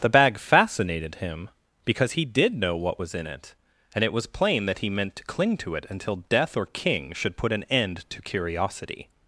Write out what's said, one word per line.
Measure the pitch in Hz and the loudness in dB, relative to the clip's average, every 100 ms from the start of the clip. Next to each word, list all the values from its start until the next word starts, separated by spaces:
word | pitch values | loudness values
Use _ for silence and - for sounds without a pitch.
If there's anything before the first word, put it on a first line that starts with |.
The | 117 | 8
bag | 139 135 107 | 8 8 4
fascinated | - 160 220 - 92 82 80 | 6 6 6 0 -2 -2 -6
him, | - 90 80 90 _ _ _ | -6 -6 -6 -12 _ _ _
because | - - 127 | -4 0 0
he | 165 | 0
did | 143 117 208 | 0 2 2
know | 175 92 | 2 -2
what | 85 87 - | 0 -2 -4
was | 87 | -6
in | 90 78 | -6 -8
it, | 69 - - _ _ _ | -10 -14 -20 _ _ _
and | 107 | 0
it | 110 | 0
was | 113 - | 0 -6
plain | - 202 139 98 | 0 2 2 0
that | 92 | -2
he | 107 | -2
meant | 98 98 - | -2 -4 -6
to | |
cling | - - 208 214 | -10 -2 0 -2
to | - | -4
it | 80 - | -6 -6
until | 95 - 95 - | -8 -4 -6 0
death | 117 156 120 | 2 2 -2
or | 95 | -4
King | - 185 101 67 | -2 0 0 -4
should | 85 104 - | -4 -4 -2
put | 117 | -2
an | 107 | -2
end | - 131 101 90 - | 0 0 0 -6 -10
to | - | -14
curiosity. | - 101 85 85 95 - - - - _ | -6 -4 -2 0 -2 -4 -10 -12 -14 _